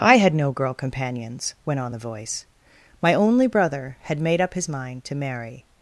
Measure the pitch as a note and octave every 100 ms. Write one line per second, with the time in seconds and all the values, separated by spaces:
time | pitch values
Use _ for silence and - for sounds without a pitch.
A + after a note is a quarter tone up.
0 | A3+ B3+ F#3+ D#3 C#3+ C3 C3+ C3 C3+ B2
1 | B2+ B2 A2+ B2 - - - C#3 B2 A#2
2 | A#2 A2 A2 - - _ _ _ _ _
3 | E3+ D#3+ G#3 B3 B3+ G#3+ E3+ C#3 C3 B2+
4 | - D3+ E3 E3+ F#3 F#3 E3 C#3+ B2+ B2+
5 | - C#3+ C#3 B2 A#2 B2+ _ _